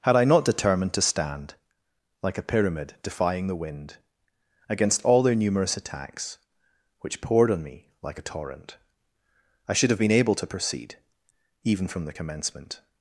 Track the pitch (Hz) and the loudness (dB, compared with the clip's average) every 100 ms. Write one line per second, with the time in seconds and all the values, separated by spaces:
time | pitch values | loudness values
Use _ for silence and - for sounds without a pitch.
0 | 131 123 127 165 139 - 101 92 95 - | 6 4 6 6 4 2 2 2 0 0
1 | - - 76 71 73 - _ _ _ _ | 0 0 -4 -6 -12 -18 _ _ _ _
2 | _ _ 95 101 - 113 101 80 71 - | _ _ -4 -4 -2 0 0 -2 -8 -10
3 | - - 90 92 95 87 80 73 73 - | -12 -2 0 0 -4 -4 -8 -10 -14 -18
4 | _ _ _ _ _ _ - 107 104 - | _ _ _ _ _ _ -8 0 0 2
5 | 123 123 127 117 104 98 92 - - 69 | 4 4 4 2 2 2 0 -4 -8 -12
6 | 67 - - - _ _ _ _ _ _ | -12 -12 -12 -12 _ _ _ _ _ _
7 | - - - 113 117 90 73 64 _ _ | -10 -8 0 4 4 2 -6 -14 _ _
8 | 71 - - 87 71 69 - - _ _ | -10 -10 -10 -10 -10 -12 -18 -20 _ _
9 | _ _ _ _ _ _ - 98 123 107 | _ _ _ _ _ _ -4 0 2 2
10 | 107 113 120 95 - 95 - 62 58 - | 4 4 4 0 -2 -6 -6 -8 -12 -20
11 | _ _ _ _ _ _ 113 98 92 90 | _ _ _ _ _ _ -2 0 -2 -4
12 | 76 - 80 76 - 71 69 - _ _ | -8 -8 -10 -8 -8 -10 -16 -18 _ _